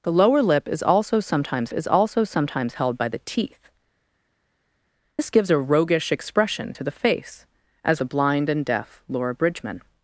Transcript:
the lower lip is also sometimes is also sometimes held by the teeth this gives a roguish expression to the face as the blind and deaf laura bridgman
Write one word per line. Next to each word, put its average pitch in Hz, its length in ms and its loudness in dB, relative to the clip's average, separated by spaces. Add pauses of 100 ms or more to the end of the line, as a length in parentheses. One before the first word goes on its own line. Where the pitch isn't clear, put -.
the 170 80 -2
lower 214 300 6
lip 160 260 2
is - 140 -4
also 214 380 2
sometimes 143 540 -2
is - 140 -4
also 214 380 2
sometimes 143 520 -2
held 127 220 -2
by 117 120 -2
the 120 160 -8
teeth - 440 -6 (1500)
this - 160 -4
gives 202 180 4
a 156 80 6
roguish 160 540 2
expression - 600 -2
to - 120 -10
the 147 80 -4
face - 540 -4 (360)
as 156 200 0
the 131 120 -4
blind 143 400 0
and 147 160 -2
deaf 113 420 -6
laura 123 280 -4
bridgman 139 460 -4 (220)